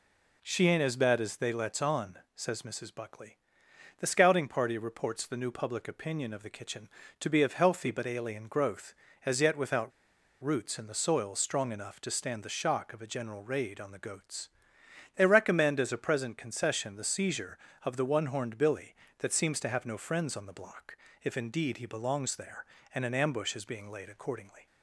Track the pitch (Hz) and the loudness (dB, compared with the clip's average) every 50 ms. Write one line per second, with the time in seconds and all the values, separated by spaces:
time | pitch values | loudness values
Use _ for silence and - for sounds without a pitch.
0 | _ _ _ _ _ _ _ _ _ - - - 185 175 175 165 147 131 120 127 | _ _ _ _ _ _ _ _ _ -4 2 6 6 6 6 6 4 2 4 4
1 | 131 123 120 113 113 101 - - 127 120 113 117 110 107 - - 147 147 156 131 | 6 6 6 6 4 -4 -2 -2 -2 0 0 0 -2 -4 -2 0 0 2 2 0
2 | 107 95 90 - - _ _ - - - 117 110 - 113 - - 123 107 _ - | -2 -6 -10 -20 -20 _ _ -8 -4 -4 -4 -4 -6 -10 -12 -10 -12 -12 _ -12
3 | 110 104 - - 113 107 - _ _ _ _ _ _ _ - - - - _ _ | -12 -12 -14 -18 -18 -20 -20 _ _ _ _ _ _ _ -20 -20 -20 -20 _ _
4 | - 165 - - 185 180 185 180 147 127 - 143 123 117 117 110 110 117 - - | -4 0 6 8 8 10 8 6 2 0 0 0 2 2 0 -2 -4 -6 -6 -2
5 | - 120 110 - - - 127 120 127 123 120 - 143 123 120 110 - - - - | -4 -2 -2 -4 -6 -6 -6 -4 -4 -4 -4 -4 -4 -2 -4 -6 -6 -8 -12 -8
6 | - 160 160 156 135 113 107 101 104 107 - - 120 - - 113 110 - - - | -8 -6 -4 -4 -4 -6 -8 -10 -12 -14 -14 -14 -12 -10 -10 -12 -12 -16 -20 -20
7 | - - - _ - 151 151 151 143 127 - - 170 185 175 - - 135 113 127 | -20 -20 -16 _ 0 4 6 6 6 6 6 6 6 6 6 4 -2 -2 -2 -2
8 | 117 123 120 120 117 117 107 107 110 110 - 147 143 120 95 - - - - _ | -4 -2 -4 -4 -4 -4 -6 -8 -10 -2 0 2 2 2 0 -4 -12 -18 -20 _
9 | - - - _ - 135 131 127 151 156 156 143 135 - 143 120 110 - _ _ | -20 -20 -20 _ -2 0 4 6 6 4 4 2 -2 0 2 0 0 -2 _ _
10 | _ _ _ _ _ _ _ _ 127 139 156 120 101 - - - 113 107 104 - | _ _ _ _ _ _ _ _ -2 0 0 0 -2 -4 -10 -10 -10 -8 -4 -2
11 | - - 160 135 107 98 95 - - - - 143 135 123 110 101 101 98 - - | 2 4 4 2 2 0 -2 -2 -2 0 0 0 0 0 -4 -6 -8 -12 -12 -10
12 | - - - - - 135 120 110 98 - - - - 165 143 110 - - - 107 | -8 -4 -4 -4 -4 -4 -6 -6 -8 -8 -6 -2 0 2 0 0 -2 -8 -14 -14
13 | 113 110 - 127 117 110 107 101 101 113 131 143 127 95 101 - 104 98 98 95 | -12 -8 -8 -8 -6 -6 -10 -12 -6 -2 -2 0 0 -2 -6 -10 -12 -12 -12 -12
14 | - 110 98 95 _ _ - - - - _ _ _ _ _ _ - - - - | -10 -10 -12 -12 _ _ -12 -12 -12 -12 _ _ _ _ _ _ -20 -20 -20 -20
15 | - - _ - 190 185 202 220 214 - 185 165 151 147 143 135 127 110 123 - | -20 -12 _ 4 6 8 8 8 6 6 4 4 4 4 4 2 0 0 -2 -4
16 | - - 156 139 131 120 107 - - 117 - - - 156 135 - - 110 98 104 | 0 0 2 2 0 -4 -8 -10 -12 -10 -4 0 0 0 0 0 -4 -6 -10 -6
17 | 101 - - - 196 190 147 131 95 90 - _ - - - _ - 135 123 127 | -4 -4 0 0 0 0 0 -2 -6 -8 -12 _ -20 -20 -20 _ -6 -4 0 0
18 | 131 127 147 151 160 135 131 139 123 117 110 113 147 156 135 92 - - _ _ | 0 2 2 2 2 0 -2 -4 -4 -4 0 2 2 2 2 0 -6 -18 _ _
19 | - - _ _ - 127 - - 175 160 147 - - 127 120 123 - 120 110 101 | -20 -20 _ _ -4 -2 0 2 2 0 0 -2 -2 -2 -2 -2 -2 -4 -8 -8
20 | - - 160 170 170 135 - 110 98 98 92 - 92 90 - - _ - - _ | -4 -2 -2 -2 -2 -2 -6 -8 -10 -12 -14 -14 -14 -14 -14 -18 _ -20 -20 _
21 | - - - _ - 139 - 135 117 113 113 165 160 135 113 - 120 107 - 110 | -20 -20 -20 _ -6 -4 -2 -2 -4 -2 -2 -2 -2 -2 -2 -4 -8 -10 -8 -4
22 | 117 127 139 147 131 120 - - - - - - - _ - - - _ - 135 | -2 -2 0 0 -2 -4 -6 -6 -12 -14 -14 -16 -16 _ -20 -20 -20 _ -6 -4
23 | 127 120 123 131 143 156 135 110 98 - - 117 98 - 123 104 101 104 104 101 | -2 0 2 2 2 2 0 -2 -4 -4 -6 -6 -8 -8 -10 -10 -10 -12 -12 -12
24 | 95 95 104 - - 147 123 107 98 101 - - - _ _ _ | -14 -14 -16 -8 -6 -6 -6 -6 -8 -18 -20 -20 -20 _ _ _